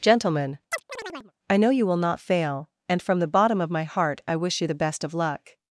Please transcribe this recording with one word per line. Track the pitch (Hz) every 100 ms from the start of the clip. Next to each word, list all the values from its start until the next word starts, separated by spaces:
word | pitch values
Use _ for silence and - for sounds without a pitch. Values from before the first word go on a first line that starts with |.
Gentlemen, | 208 233 202 151 139 143 _ 640 _ 508 427 330 220 _ _
I | 196
know | 226
you | 262 202
will | 175
not | 170 -
fail, | - 180 156 139 151 _ -
and | 180
from | - 180
the | 165
bottom | 190 220 208
of | 165
my | 165
heart | 160 - 160 139 -
I | 165
wish | 175 -
you |
the | 160
best | 147 156 -
of | 156
luck." | 165 165 139 - _ _